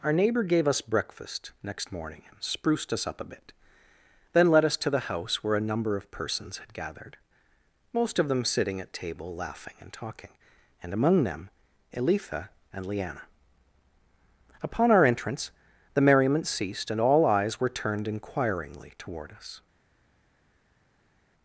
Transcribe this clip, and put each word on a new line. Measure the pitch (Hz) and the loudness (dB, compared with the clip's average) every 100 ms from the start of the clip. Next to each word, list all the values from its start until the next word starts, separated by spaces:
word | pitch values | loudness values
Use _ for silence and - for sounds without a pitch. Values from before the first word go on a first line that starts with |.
Our | 147 | 2
neighbor | 160 208 240 | 2 2 2
gave | 190 170 143 | 2 4 4
us | 139 | 0
breakfast | - 107 - - - - - _ | 0 0 0 -12 -14 -14 -14 _
next | 101 - - | -10 -8 -8
morning | 90 80 78 - | -8 -10 -12 -20
and | - | -12
spruced | - - 160 156 - | -8 -2 0 0 -2
us | 110 | -4
up | - - | -4 -8
a | |
bit, | - - - _ _ _ _ _ _ _ _ | -12 -14 -20 _ _ _ _ _ _ _ _
then | 170 175 | 4 6
led | 156 | 6
us | 156 - | 4 0
to | 147 | 0
the | 135 - | -2 -2
house | 87 87 - | -6 -4 -4
where | 107 | 0
a | 104 | 0
number | 107 110 110 | 0 -2 0
of | 101 - | -2 -4
persons | - - - - - | -10 -6 -6 -8 -14
had | - | -14
gathered, | - 78 78 - - _ _ _ _ _ _ _ | -10 -10 -12 -18 -20 _ _ _ _ _ _ _
most | 233 233 - | -2 0 0
of | 151 | 0
them | 131 | 0
sitting | 117 - 98 95 | 0 0 0 -2
at | - | -8
table | - 87 82 87 | -8 -8 -8 -10
laughing | 85 82 - - - | -8 -8 -8 -16 -16
and | - | -18
talking, | - 113 - - _ _ _ _ _ | -12 -12 -12 -20 _ _ _ _ _
and | 87 | -6
among | 101 143 185 | 2 4 4
them, | 107 76 95 _ _ _ _ | 2 -2 -12 _ _ _ _
Elitha | - 131 202 - 76 98 _ _ | -4 0 0 -2 -8 -10 _ _
and | 95 | -10
Leanna. | 92 104 90 - - _ _ _ _ _ _ _ _ _ _ _ _ - | -6 -4 -4 -8 -18 _ _ _ _ _ _ _ _ _ _ _ _ -10
Upon | 151 - 233 | -8 2 6
our | 202 | 8
entrance, | 139 117 - 139 - _ _ _ _ | 8 4 -4 -6 -10 _ _ _ _
the | 143 | 4
merriment | 139 139 131 151 165 | 6 6 6 0 -2
ceased | - 95 104 - | -6 -6 -6 -6
and | 110 | 0
all | 120 147 | 4 6
eyes | 147 101 104 - | 6 4 0 -2
were | 127 | -4
turned | - 107 107 107 | -2 -4 -2 -4
inquiringly | 107 - - 120 90 71 78 76 - | -6 -6 -2 0 -2 -6 -14 -18 -16
toward | - 82 76 | -12 -10 -12
us. | 110 - - _ _ _ _ _ _ _ _ _ _ _ _ _ _ _ _ _ _ | -16 -18 -18 _ _ _ _ _ _ _ _ _ _ _ _ _ _ _ _ _ _